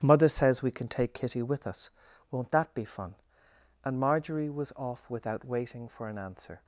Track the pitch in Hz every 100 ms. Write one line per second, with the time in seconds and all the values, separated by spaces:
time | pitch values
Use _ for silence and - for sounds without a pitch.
0 | 143 147 156 - 135 123 131 - 117 -
1 | 123 - 123 123 120 139 - - - _
2 | - - _ 127 120 156 160 - 104 -
3 | 92 98 _ _ _ _ _ _ 135 131
4 | 135 156 151 156 151 143 143 - 127 123
5 | - 117 110 110 131 120 123 120 117 -
6 | 113 104 95 92 - 82